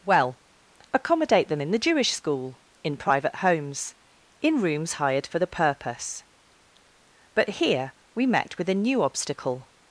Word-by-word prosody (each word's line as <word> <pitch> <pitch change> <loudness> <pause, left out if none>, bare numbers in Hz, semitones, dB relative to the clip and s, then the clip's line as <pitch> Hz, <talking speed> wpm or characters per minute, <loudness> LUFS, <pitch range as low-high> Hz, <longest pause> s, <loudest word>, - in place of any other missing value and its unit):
"Well, - - +4 0.6
accommodate 325 -2 +4
them 155 -2 -2
in 145 +5 -4
the 225 - +3
Jewish 285 -3 +4
school, 130 -4 -4 0.2
in 150 -3 -3
private 140 +1 +1
homes, 155 -7 0 0.5
in 305 -3 +3
rooms 160 -2 -1
hired 140 -2 0
for 170 - -3
the 180 - +1
purpose. 145 -8 -2 1.1
But - - +3
here 135 +1 0 0.2
we 245 +3 +1
met 240 -5 +1
with 180 - -4
a 190 - +3
new 230 +5 +2
obstacle. 130 -1 -3
155 Hz, 145 wpm, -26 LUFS, 140-215 Hz, 1.1 s, Well